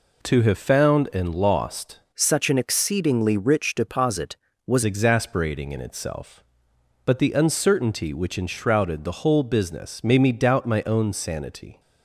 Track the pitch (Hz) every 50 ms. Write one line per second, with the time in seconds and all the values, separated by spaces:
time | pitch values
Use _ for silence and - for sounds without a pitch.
0 | _ _ _ _ _ - 139 123 113 110 92 - - - 135 135 147 147 147 147
1 | 139 - - 92 90 87 80 87 98 101 95 73 57 - - - - - - _
2 | _ _ _ - - - 160 143 - - 143 131 123 - - - - - 202 202
3 | 165 151 127 117 110 107 107 101 95 127 151 147 - - - - 113 _ - 135
4 | 127 123 104 87 73 - - _ _ _ _ _ _ - 120 131 117 107 98 101
5 | 110 117 117 113 - - - 92 82 78 73 71 71 69 71 62 62 - - -
6 | - - 50 50 - - - _ _ _ _ _ _ _ _ _ _ _ _ _
7 | _ - 131 - 147 135 - 143 156 160 - - - 196 202 - 127 113 104 -
8 | - 78 69 73 90 90 - 104 92 87 - - - 120 110 107 98 85 80 76
9 | 76 87 87 - - 160 151 151 139 117 123 110 95 82 80 - - - - -
10 | - 110 127 131 135 131 120 110 131 123 131 135 - 113 110 107 - - 110 113
11 | 110 104 92 - - 87 80 76 69 64 - - - - - _ _ _ _ _